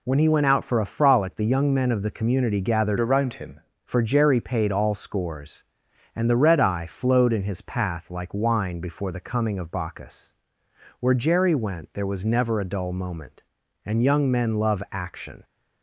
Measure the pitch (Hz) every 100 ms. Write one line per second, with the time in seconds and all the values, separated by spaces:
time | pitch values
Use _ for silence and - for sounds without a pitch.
0 | - 139 156 156 143 135 - 120 104 -
1 | 143 123 92 - 107 131 143 135 127 110
2 | 104 - 113 131 123 101 95 110 104 104
3 | 117 135 131 - 73 71 _ _ _ 123
4 | 113 143 151 127 - 123 104 98 107 104
5 | - 101 87 76 71 - _ _ _ _
6 | _ - 117 120 151 165 107 87 82 -
7 | 127 127 123 110 101 92 - 127 101 82
8 | - 87 90 104 113 113 92 87 85 -
9 | 95 87 - 123 113 98 85 95 80 -
10 | - - - _ _ _ _ _ - _
11 | 123 127 139 175 185 147 107 87 - -
12 | 98 98 101 120 120 110 95 98 90 92
13 | 92 85 73 - _ _ _ _ - 113
14 | 123 147 139 123 117 110 107 101 95 98
15 | 90 - - 55 - _ _ _